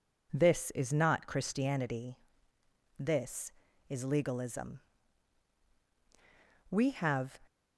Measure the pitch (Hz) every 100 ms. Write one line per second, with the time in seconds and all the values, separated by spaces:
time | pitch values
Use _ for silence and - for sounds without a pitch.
0 | _ _ _ 143 170 156 - - 123 147
1 | 160 143 - 143 - - 135 139 123 117
2 | 123 123 _ _ _ _ _ _ _ -
3 | 143 151 117 - - - _ _ _ 135
4 | 131 147 135 123 123 - 123 131 _ _
5 | _ _ _ _ _ _ _ _ _ _
6 | _ _ _ - _ _ - 185 262 262
7 | 160 135 131 - - _ _